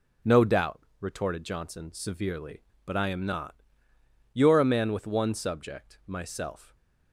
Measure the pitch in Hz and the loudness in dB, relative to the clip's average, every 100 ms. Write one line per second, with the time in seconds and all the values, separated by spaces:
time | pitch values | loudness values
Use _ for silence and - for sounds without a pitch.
0 | _ _ 110 120 113 101 82 - _ _ | _ _ 6 6 8 4 0 -6 _ _
1 | 98 - 98 85 82 90 85 - 82 - | -10 -4 -4 -4 -6 -8 -8 -12 -14 -10
2 | - 87 98 82 73 - _ _ - 98 | -8 -4 -6 -6 -10 -16 _ _ -6 -2
3 | 98 92 95 87 71 _ _ _ _ _ | -2 -2 -4 -4 -8 _ _ _ _ _
4 | _ _ _ 120 147 156 131 117 110 101 | _ _ _ 4 6 6 4 2 0 -2
5 | 110 107 110 107 95 80 73 71 _ - | -2 0 0 -2 -6 -6 -10 -14 _ -20
6 | - 92 87 - 78 - - _ _ _ | -10 -10 -8 -8 -8 -10 -20 _ _ _
7 | _ | _